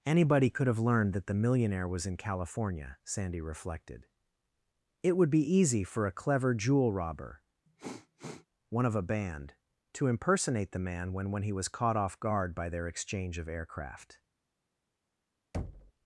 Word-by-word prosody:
Anybody 145 -4 +6
could 135 +5 0
have 120 -3 +2
learned 115 -4 +3
that 100 -4 -5
the 100 - -2
millionaire 105 -4 +2
was 90 +2 -4
in 90 -2 -5
California, 90 - -5
Sandy 90 -4 -4
reflected; 80 -1 -10 1.0
it 180 +1 +4
would 180 -3 +6
be 155 +4 +4
easy 140 - +5
for 100 +3 -2
a 95 - -6
clever 130 -3 +2
jewel 125 +2 +4
robber, 80 - -7 1.3
one 120 +3 +1
of 115 - +1
a 105 - +1
band, 85 -8 -5 0.4
to 140 - 0
impersonate 130 - +2
the 90 0 -5
man 90 +1 -5
when 95 +1 -4
when 105 -1 -2
he 105 +1 -2
was 95 -1 -2
caught 115 +4 0
off 95 -2 -1
guard 100 -6 -1
by 85 0 -5
their 85 0 -5
exchange 90 0 -5
of 80 - -9
aircraft. 80 0 -10
100 Hz, 155 wpm, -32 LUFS, 90-120 Hz, 1.3 s, Anybody